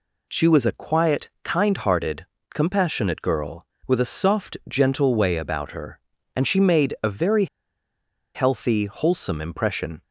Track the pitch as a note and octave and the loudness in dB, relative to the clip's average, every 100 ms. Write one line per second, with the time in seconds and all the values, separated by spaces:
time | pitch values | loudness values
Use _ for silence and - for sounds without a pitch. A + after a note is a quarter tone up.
0 | _ _ _ - E3 D#3 A2 - - D#3+ | _ _ _ 0 4 4 4 -4 -2 0
1 | E3 D3 - _ - E3+ G#3 F#3+ - F2 | 2 0 -6 _ -6 -2 0 0 0 0
2 | D#2+ D2+ - _ _ - E3 G3+ F3 - | -2 -6 -12 _ _ -2 0 2 0 0
3 | G2+ D#2 F#2+ D#2+ D2 - _ _ - A#2+ | -2 0 -2 -2 -2 -10 _ _ -2 0
4 | B2 - F#3+ G#3 - - - B2+ C3+ C3+ | 2 0 0 0 -4 -16 -6 0 0 2
5 | C#3 A#2 F#2+ E2 D#2+ D2+ C#2+ E2 D2 - | 2 2 2 0 -2 -4 -6 -8 -12 -14
6 | _ _ _ - C3+ F#3+ F#3+ E3 C#3 - | _ _ _ -4 0 2 4 4 2 -2
7 | G#2+ G2+ F3 A3 G3 _ _ _ _ _ | -4 -2 0 0 0 _ _ _ _ _
8 | _ _ _ - C3 C3 - G#2+ G2+ - | _ _ _ 0 0 0 0 0 -2 -2
9 | D#3+ F3+ - D#2 D#2+ - G#2+ - D#2+ D#2 | 0 0 -2 -4 -6 -2 -2 -2 -8 -10
10 | _ | _